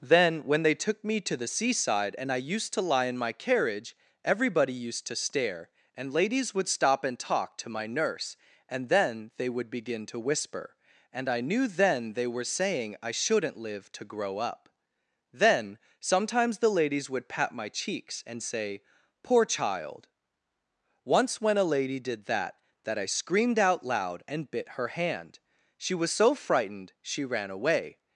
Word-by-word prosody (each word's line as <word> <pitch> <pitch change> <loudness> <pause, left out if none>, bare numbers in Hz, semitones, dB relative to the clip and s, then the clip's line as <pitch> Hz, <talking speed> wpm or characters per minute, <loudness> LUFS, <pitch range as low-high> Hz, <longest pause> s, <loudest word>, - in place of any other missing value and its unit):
Then 165 +1 +6
when 150 +3 +3
they 155 -1 +6
took 215 +4 -2
me 215 0 0
to 175 -4 -2
the 120 -2 -5
seaside 115 - +1
and 130 0 -4
I 130 - +1
used 180 - -3
to 215 - +1
lie 130 -9 +3
in 125 0 -3
my 120 -2 -1
carriage 250 - 0 0.3
everybody 245 - +3
used 120 -2 -6
to - - -5
stare - - -2 0.3
and 135 +1 -8
ladies 220 +9 +2
would 190 -2 -1
stop 135 -7 +4
and 130 -3 -2
talk - - -2
to - - -8
my 110 -1 -5
nurse 115 +2 -2 0.3
and 130 -1 -6
then 115 - +3
they 125 - -2
would 125 -1 -4
begin 115 -2 -6
to 120 - -8
whisper 150 +6 -3 0.4
and 130 +1 -4
I 120 - +1
knew 215 - +1
then 180 - +2
they 120 +2 -1
were 120 0 -4
saying 120 - -1
I 115 - -3
shouldn't 220 - +2
live 105 -3 -9
to 115 - -12
grow 100 -2 -6
up. - - -5 0.6
Then 100 0 +4 0.2
sometimes 220 +3 +2
the 230 - +5
ladies 145 -7 +1
would 130 -2 -5
pat - - -1
my - - -7
cheeks - - -5
and 115 0 -10
say 100 -2 -4 0.4
'Poor 240 -3 +6
child!' - - -3 1.0
Once 250 - +3
when 215 -2 +3
a 185 -6 +3
lady 135 -1 0
did 120 -5 -6
that - - -2 0.3
that - - -2
I - - -2
screamed 225 +6 +2
out 185 -7 +4
loud 90 -8 -2
and 150 -1 -6
bit 120 - -6
her 125 -2 -4
hand. 160 - -4 0.4
She - - -2
was 170 -2 0
so 230 +6 +6
frightened 100 - -1
she 145 - -3
ran 105 -7 -3
away." 95 - 0
135 Hz, 175 wpm, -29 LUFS, 115-195 Hz, 1.0 s, Then